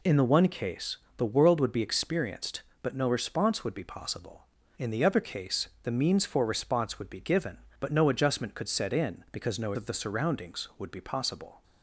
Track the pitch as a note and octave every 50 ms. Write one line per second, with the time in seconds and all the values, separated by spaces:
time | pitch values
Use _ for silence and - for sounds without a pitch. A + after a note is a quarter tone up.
0 | _ F#3+ D3 C#3+ C3 A#2 C3+ E3 F#3 F3 - - A2+ F#2+ E2 - - - - -
1 | _ _ _ - B2+ G#2+ A2 C#3 D3+ E3+ F3 D#3 C#3 A2+ - A#2 G#2+ - - -
2 | - - D#3 E3+ C3+ G2+ - - - - - - - - _ _ - B2+ - C3
3 | C3+ B2 B2 A#2 - - - D#3 G3 A3+ G#3+ - - A2+ G2+ G2+ F2 - - -
4 | - - - - E2+ E2 - - - _ _ _ _ _ _ - C3+ A#2 A2 A2+
5 | C#3 G3 G3 A3+ - - - G2+ F#2 F#2 - - - - - - - B2 A#2 B2
6 | C#3+ E3 F#3+ G3+ - - - D3 A#2+ A2 G#2+ - - - C3 A#2+ A2+ G2 - -
7 | G#2 - - F#2+ - - E3+ F#3+ - F#2+ F2 - - - - _ - - D3 D#3
8 | D#3+ C#3+ B2+ - D3 D3 - - B2 G#2 - - A2+ - - - G#2+ G2 A#2+ D3+
9 | D#3+ G#2+ F2 - - - - G#2+ - B2 G2 G2 A2+ G#2 G2+ A#2 G#2 - A2 -
10 | - G#2+ G2 A2+ C#3+ E3+ D3 - F2 E2+ - - - - _ - G2+ F2 - F2+
11 | - - - C3+ - - - E2 - - - - _ _ _ _